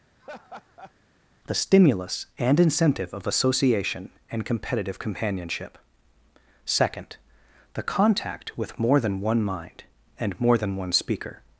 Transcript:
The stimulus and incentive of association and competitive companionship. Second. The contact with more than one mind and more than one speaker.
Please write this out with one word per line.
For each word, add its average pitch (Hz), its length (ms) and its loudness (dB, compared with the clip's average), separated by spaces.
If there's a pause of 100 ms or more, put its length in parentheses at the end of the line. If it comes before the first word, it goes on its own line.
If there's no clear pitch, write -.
(1500)
The 151 60 -2
stimulus 135 720 4 (120)
and 135 220 2
incentive 160 520 2
of 101 140 -8
association 107 840 0 (200)
and 110 140 -4
competitive 107 560 -4
companionship. 95 760 -6 (920)
Second. - 500 -2 (560)
The 110 100 -4
contact - 760 0
with - 200 -8
more 123 220 4
than 101 200 -2
one 110 220 0
mind 92 420 -6 (340)
and 107 200 -4
more 120 200 4
than 98 180 -2
one 92 160 -4
speaker. - 480 -2 (180)